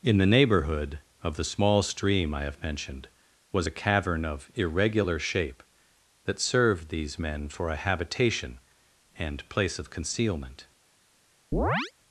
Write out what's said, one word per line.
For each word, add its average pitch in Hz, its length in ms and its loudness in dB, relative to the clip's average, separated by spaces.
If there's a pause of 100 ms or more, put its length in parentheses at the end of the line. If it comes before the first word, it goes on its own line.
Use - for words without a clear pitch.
In 110 140 6
the 95 80 6
neighborhood 80 720 4 (220)
of 82 160 -4
the 85 60 -4
small 101 400 2
stream 95 500 0
I 71 80 -4
have 73 220 -8
mentioned 71 440 -8 (440)
was 87 160 0
a 82 60 -2
cavern 92 560 0
of 73 280 -8
irregular 95 640 2
shape - 440 -4 (640)
that - 120 -4
served 104 520 2
these 78 280 -4
men 76 300 -4
for 82 220 -4
a 78 100 -4
habitation 92 800 -2 (560)
and 73 320 -8
place 98 300 0
of 87 100 -10
concealment. 85 760 -4 (1400)